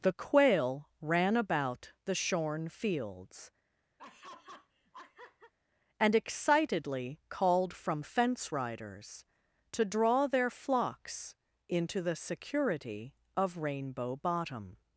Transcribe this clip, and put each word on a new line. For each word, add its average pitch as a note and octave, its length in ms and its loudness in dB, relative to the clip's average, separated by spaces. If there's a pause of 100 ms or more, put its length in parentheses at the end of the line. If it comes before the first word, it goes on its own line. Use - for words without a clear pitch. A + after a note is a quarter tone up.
The F#3+ 120 4
quail D#3+ 760 4 (100)
ran F3 380 2
about D3 540 -2 (140)
the F#3+ 100 0
shorn D#3+ 540 -2
fields, A2 800 -6 (2500)
and G#3+ 160 4
excitedly D#3 1040 0 (100)
called F3+ 420 2
from D3+ 300 -4
fence A#3+ 520 0
riders A2+ 720 -6 (480)
to A3+ 140 0
draw A3+ 400 4
their B3 240 2
flocks - 840 -4 (320)
into F3 340 0
the E3 140 0
security D3+ 1000 -4 (220)
of F3+ 220 0
Rainbow C3+ 580 -4
Bottom. C3+ 600 -4 (200)